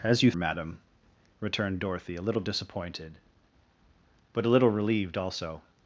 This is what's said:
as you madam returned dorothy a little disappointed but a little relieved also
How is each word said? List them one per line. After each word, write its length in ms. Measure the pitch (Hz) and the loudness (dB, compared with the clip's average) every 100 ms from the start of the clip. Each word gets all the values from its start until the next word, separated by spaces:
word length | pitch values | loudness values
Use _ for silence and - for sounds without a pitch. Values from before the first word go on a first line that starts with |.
as 200 | 113 120 | 2 6
you 80 | 127 | 6
madam 460 | 87 82 80 80 80 _ _ _ _ _ _ | 4 -2 -4 -8 -12 _ _ _ _ _ _
returned 400 | 107 - 101 95 | -6 -2 -2 -2
dorothy 360 | 98 87 - | -4 -4 -6
a 60 | 87 | -6
little 200 | 98 110 | -2 -2
disappointed 720 | 98 104 101 101 87 - 80 80 _ _ _ _ _ _ _ _ _ _ _ | -2 -6 -8 -8 -8 -10 -14 -18 _ _ _ _ _ _ _ _ _ _ _
but 120 | 117 | -2
a 40 | 113 | 4
little 200 | 127 123 | 6 6
relieved 480 | 104 104 110 95 90 | 4 0 0 -2 -4
also 440 | 92 - 82 78 _ _ | -6 -6 -8 -10 _ _